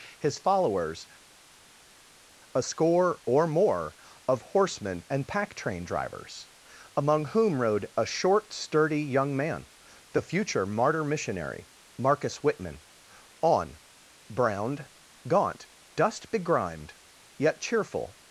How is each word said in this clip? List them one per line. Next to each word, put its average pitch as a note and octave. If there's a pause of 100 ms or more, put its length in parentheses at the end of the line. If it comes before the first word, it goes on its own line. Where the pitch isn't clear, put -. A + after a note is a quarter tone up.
(180)
His C#3+
followers, G#2 (1500)
a C3
score E3+
or C#3+
more D3 (320)
of B2+
horsemen G#2
and C#3
pack G3+
train F2+
drivers, C2 (480)
among D3+
whom G#3
rode G#2+
a A2+
short -
sturdy D#3
young C3+
man, C3+ (420)
the B2
future D#3+
martyr C3
missionary, F#2 (280)
Marcus C3+
Whitman, E2+ (600)
on, F#2 (500)
browned, A#2 (380)
gaunt, C#3+ (260)
dust -
begrimed, G#2+ (440)
yet C#3+
cheerful. - (120)